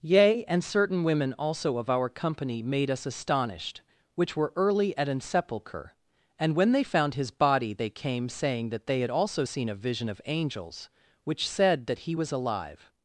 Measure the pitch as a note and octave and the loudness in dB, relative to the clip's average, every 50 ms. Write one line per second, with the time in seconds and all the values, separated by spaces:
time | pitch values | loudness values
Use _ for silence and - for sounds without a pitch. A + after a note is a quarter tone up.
0 | - D#3 F#3 G3 G3+ G#3 A3 A#3+ - - E3 F3+ F3 - - G#3 G3+ G3 F#3+ F3+ | 2 6 6 8 8 8 6 2 0 0 0 0 0 2 2 2 2 2 2 0
1 | E3 E3 D#3 D3+ C#3 C3 B2 - D3 D#3 D#3+ - - D#3+ B2 A#2+ A#2 B2+ B2+ B2+ | 2 2 2 2 0 -2 -2 -2 -4 -4 -4 -2 -2 0 0 0 0 0 0 0
2 | B2+ B2 _ - - D#3+ D#3 - C#3+ C3 A#2 A2+ A2 B2+ C#3 C#3 C#3+ C3 C3+ B2 | 0 -2 _ -4 -4 -4 -2 -2 -4 -4 -4 -4 -4 -2 0 0 0 0 -2 -4
3 | - C#3 B2+ - - - D3 C3+ B2+ A#2 F#2 E2+ - - - - _ _ _ _ | -4 -8 -8 -6 -2 0 0 0 0 -2 -4 -8 -10 -12 -12 -12 _ _ _ _
4 | _ _ _ - F3 - - D#3+ D3+ D3 _ F3+ F#3+ G3+ G3+ G#3 G3+ G3+ - - | _ _ _ -2 -2 0 2 -2 -2 0 _ 2 2 4 4 4 2 0 0 0
5 | C#3+ C#3+ C3+ C3+ - - - F3+ - - A#2 G#2+ _ - - D#2+ - - _ _ | 0 0 0 -2 -4 0 0 0 0 0 -8 -8 _ -8 -10 -10 -10 -12 _ _
6 | _ _ _ _ _ _ _ _ D#3+ D#3+ D3+ E3 F#3 A3+ B3 C#4 C4+ - - E3 | _ _ _ _ _ _ _ _ 0 2 4 4 4 4 4 2 2 2 2 2
7 | D3 D3 C#3 C#3 C3+ A2 _ _ D3+ C#3+ C3+ C3 A#2+ A2 G#2 - A#2 G#2+ _ - | 2 2 0 -2 -4 -6 _ _ 4 4 4 4 2 -2 -2 -4 -4 -4 _ -6
8 | - C#3+ B2+ B2 B2 B2 - - - C#3+ B2+ A#2 A#2 A2+ A2+ G#2+ _ - C3+ B2+ | -4 -2 -2 -2 -2 -4 -4 -2 -2 -2 0 -2 -2 -4 -4 -6 _ -2 0 0
9 | B2 A#2 B2 D#3 G3 G#3+ - - C#3 - - C#3+ B2 A2+ G#2 G2 G#2 B2+ A#2+ - | 0 0 0 0 0 0 0 -4 -4 -2 -2 -4 -4 -4 -4 -4 -4 -4 -2 -2
10 | A#2+ A2 G2+ - - - D3+ D#3+ E3 C#3+ - G#2+ F2 E2 - - - _ _ _ | -4 -4 -6 -6 -6 -4 -2 -2 -2 -2 -4 -6 -10 -10 -12 -16 -18 _ _ _
11 | _ _ _ _ _ D#3 D#3 - - - - - G3 F#3+ E3+ C#3 A#2+ - B2 - | _ _ _ _ _ -6 -4 -4 -4 -6 2 4 4 4 4 2 0 -4 -6 -4
12 | - E3 E3 D#3+ D#3+ C#3+ D3+ C3 B2+ A#2+ G#2+ G2 E2+ D2 D2 _ - _ _ _ | -4 -6 -4 -4 -2 -2 -4 -2 -2 -2 -2 -4 -6 -10 -14 _ -20 _ _ _